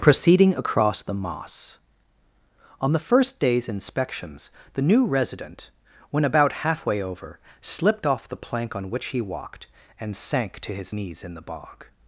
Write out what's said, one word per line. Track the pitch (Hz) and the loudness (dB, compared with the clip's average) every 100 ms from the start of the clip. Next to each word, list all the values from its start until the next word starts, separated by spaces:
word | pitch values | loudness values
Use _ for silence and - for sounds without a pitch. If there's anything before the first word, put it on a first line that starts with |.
Proceeding | - 135 - 175 190 | 6 6 6 8 6
across | 175 - - 107 - | 4 0 2 2 0
the | - | -6
Moss, | 101 92 78 - - - - _ _ _ _ _ _ _ _ _ _ | -6 -6 -8 -12 -12 -12 -16 _ _ _ _ _ _ _ _ _ _
on | 135 | 0
the | 156 | 0
first | - 254 262 - | 4 4 4 0
day's | 135 123 120 | 2 2 0
inspections, | 101 - - 131 - 80 76 - - - | -6 -4 -4 -4 -6 -12 -12 -14 -16 -8
the | - | -2
new | 143 233 | 4 4
resident, | 233 135 127 - 78 85 - _ _ _ _ | 4 0 0 -4 -12 -14 -20 _ _ _ _
when | 147 | 0
about | 143 151 147 - | 2 4 4 2
halfway | 160 160 - 104 | -2 -2 -2 -2
over, | 92 92 78 - _ _ | -2 -8 -12 -18 _ _
slipped | - - 185 214 147 | -4 2 2 2 0
off | 131 - | -2 -4
the | |
plank | - - 120 117 | -12 -6 -6 -4
on | 101 98 | -6 -6
which | 120 - | -6 -4
he | 127 | -4
walked, | 101 80 67 - - _ _ _ | -4 -8 -10 -18 -20 _ _ _
and | 107 | -8
sank | 101 - 139 107 - | -6 -2 -2 -2 -8
to | - | -8
his | 98 92 | -8 -6
knees | 104 95 80 | -6 -6 -8
in | 90 | -10
the | 82 | -12
bog. | 80 78 76 - - _ | -10 -12 -14 -20 -20 _